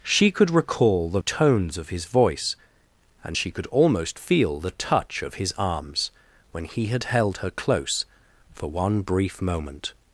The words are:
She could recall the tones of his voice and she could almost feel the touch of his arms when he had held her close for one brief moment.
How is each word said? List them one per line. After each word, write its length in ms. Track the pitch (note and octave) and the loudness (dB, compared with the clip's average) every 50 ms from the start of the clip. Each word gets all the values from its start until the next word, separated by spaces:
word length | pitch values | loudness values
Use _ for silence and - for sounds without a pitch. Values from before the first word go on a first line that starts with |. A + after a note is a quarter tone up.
| - | -4
She 280 | - - - G3+ G#3 | -2 4 4 4 4
could 180 | F#3 - G#3+ E3+ | 6 4 4 4
recall 600 | E3 E3+ D#3+ - - - C3 A2 F#2+ F2+ E2 E2 | 4 2 2 0 0 4 4 4 4 2 0 0
the 100 | F2 G2 | -2 -2
tones 560 | - - - - D#3 D3 B2+ G#2 F2+ E2 D2+ | -2 -2 0 2 4 4 4 4 0 -2 -4
of 140 | E2+ D#2+ - | -8 -8 -8
his 160 | - E2+ E2 | -8 -8 -8
voice 500 | - - B2+ A#2+ F#2 D2 - - - - _ _ _ _ _ _ _ _ _ _ _ _ _ | 2 4 4 4 4 2 -2 -6 -8 -8 _ _ _ _ _ _ _ _ _ _ _ _ _
and 160 | - - E2 | -10 -6 -6
she 160 | - - F2+ | -4 -6 -6
could 140 | - - - | -6 -8 -8
almost 520 | - - C3 D#3+ E3 A#2 F2 D#2+ - - - | 0 4 4 4 4 4 0 -2 -6 -10 -12
feel 400 | - - F3+ E3 A#2 D#2+ D2 D2 | -2 2 2 2 2 0 -2 -4
the 120 | E2 F2+ | -6 -8
touch 520 | - - - - D#3 A#2+ - - - - - | -6 -8 -2 0 0 0 0 -4 -10 -10 -10
of 120 | C#2+ - | -10 -6
his 180 | - G2 F2+ - | -6 -6 -6 -4
arms 540 | - G2+ F#2 E2+ D#2 C#2+ C#2+ C#2 - - - _ _ _ _ _ _ _ _ | -2 -2 -2 -2 -4 -6 -8 -8 -8 -8 -8 _ _ _ _ _ _ _ _
when 140 | - E2+ E2 | -10 -10 -10
he 220 | - - A#2+ A2 | -6 -6 -4 -4
had 180 | G#2 A#2+ B2 - | -2 -2 -4 -4
held 320 | - B2 A#2 A2 G2+ F#2 | 0 2 2 2 2 0
her 140 | - - F#2 | -4 -8 -8
close 540 | - - - - B2 E2+ C2+ - - - - _ _ _ _ _ _ _ _ _ - | -8 -4 0 0 0 0 0 -4 -6 -6 -6 _ _ _ _ _ _ _ _ _ -12
for 160 | - - D2 | -10 -10 -6
one 320 | D2+ F2 F2+ G2 G#2+ G#2 | -2 -2 0 0 0 0
brief 400 | F#2+ - F#2 F#2+ G2 F#2 - - | 0 0 2 2 2 0 -2 -4
moment. 540 | F#2+ F2+ F2 E2 D2+ C#2 C#2 C#2+ - - - _ _ _ | -4 -2 -2 -2 -4 -8 -12 -12 -12 -14 -14 _ _ _